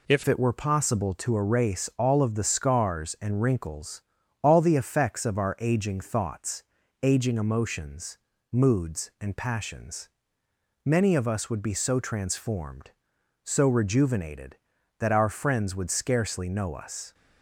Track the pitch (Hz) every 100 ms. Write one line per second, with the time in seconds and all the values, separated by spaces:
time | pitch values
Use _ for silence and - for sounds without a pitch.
0 | - 143 - 113 123 - 147 151 - 110
1 | 98 92 - 110 101 120 117 90 - -
2 | 123 143 131 107 104 - 135 123 104 82
3 | 78 - 104 104 120 127 - 76 - -
4 | _ _ _ _ 143 170 170 147 - 151
5 | 123 - 120 101 98 - 117 117 104 95
6 | - 120 87 - - - _ _ _ _
7 | 135 135 123 113 107 113 113 - 73 73
8 | - - _ _ _ 120 135 104 82 80
9 | - _ 104 - 127 113 - 65 58 -
10 | - _ _ _ _ _ _ _ 135 165
11 | 196 165 117 107 - 113 107 98 - 127
12 | - 110 92 - - 101 73 67 - _
13 | _ _ _ _ - - 139 120 101 117
14 | 139 113 80 71 65 - _ _ _ _
15 | 110 107 110 - 147 123 101 95 90 -
16 | - 123 110 - 90 101 95 67 - -
17 | - _ _ _